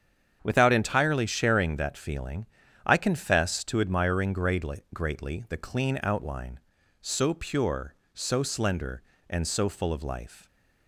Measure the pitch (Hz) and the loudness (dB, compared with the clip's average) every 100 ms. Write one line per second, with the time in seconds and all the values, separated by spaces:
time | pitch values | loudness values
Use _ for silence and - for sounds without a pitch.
0 | _ _ _ _ 107 117 123 120 104 135 | _ _ _ _ 0 6 6 6 4 2
1 | 151 143 113 - 117 110 85 73 71 - | 2 0 -2 2 4 4 2 0 -4 -4
2 | - 71 64 82 110 _ _ _ - 160 | -8 -6 -6 -8 -10 _ _ _ 2 2
3 | 208 160 - 90 80 - - 110 98 90 | 2 -2 4 4 4 -4 -2 0 2 2
4 | 90 92 98 92 90 90 78 71 _ - | 2 2 0 0 0 0 -2 -8 _ -6
5 | 80 71 71 80 117 - - 127 135 135 | -4 -4 -6 -8 -8 -10 -6 -2 -2 -2
6 | 101 104 76 65 62 62 _ _ _ _ | -2 -2 -4 -8 -8 -12 _ _ _ _
7 | - - 135 165 - 147 107 67 65 _ | -8 -2 0 -2 -4 0 0 -2 -6 _
8 | _ - - 127 139 - 107 90 69 64 | _ -10 -2 -2 -2 0 0 0 -4 -8
9 | _ _ _ 87 80 - 101 - 87 76 | _ _ _ -2 -2 0 0 0 -2 -2
10 | 73 64 58 - _ _ _ _ | -4 -8 -10 -20 _ _ _ _